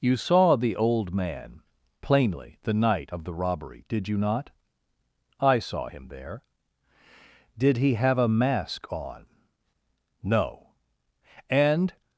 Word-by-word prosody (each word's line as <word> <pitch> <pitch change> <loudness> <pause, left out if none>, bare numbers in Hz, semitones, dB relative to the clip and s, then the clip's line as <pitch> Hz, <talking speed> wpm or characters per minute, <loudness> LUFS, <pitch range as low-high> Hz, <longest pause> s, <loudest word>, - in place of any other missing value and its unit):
"You 125 0 +3
saw 175 +5 +5
the 115 -1 -1
'old 110 -4 0
man' 90 -7 -6 0.4
plainly 130 -10 0
the 110 - -1
night 105 -9 +1
of 85 -2 -9
the 90 - -8
robbery, 90 -9 -5
did 105 -3 -3
you 105 -1 -2
not?" 105 +7 -2 0.9
"I 135 -3 +5
saw 105 - -6
him 65 - -16
there." 65 +1 -13 1.1
"Did 135 +1 +3
he 135 -1 +3
have 130 +3 +2
a 120 -2 +3
mask 125 +4 -1
on?" - - -9 1.0
"No." - - -2 0.7
"And 150 +6 +3
115 Hz, 130 wpm, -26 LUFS, 95-135 Hz, 1.1 s, saw